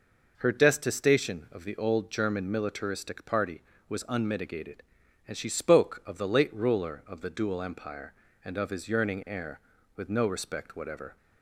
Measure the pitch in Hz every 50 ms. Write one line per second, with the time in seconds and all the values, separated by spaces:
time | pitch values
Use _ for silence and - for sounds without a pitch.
0 | _ _ _ _ _ _ _ _ - 123 113 - 147 147 139 - - 123 - -
1 | - 143 139 139 - - 95 82 85 - - 95 85 98 107 - 107 110 113 113
2 | 101 107 - - 110 107 104 101 92 92 104 110 104 104 - - 107 101 98 -
3 | - - 92 - - - - 110 101 90 82 - _ _ _ _ _ _ 107 101
4 | - - 123 120 113 107 107 92 92 - 87 80 - - - - - _ _ _
5 | _ _ _ _ _ - 110 - - 113 - - - - 170 147 101 - - -
6 | _ - 90 - 101 95 107 131 147 - 110 107 110 127 117 98 87 82 73 73
7 | - - 95 80 87 92 76 - 110 104 92 90 92 90 85 - - 76 73 71
8 | 69 69 _ _ _ _ _ _ _ 92 90 101 101 95 101 90 - 98 110 113
9 | 110 104 95 98 95 - 104 95 85 78 69 - _ _ _ _ _ _ _ -
10 | 95 82 104 120 117 104 92 - - _ - 76 - - - 85 78 73 76 71
11 | 67 65 - _ _ _ _ _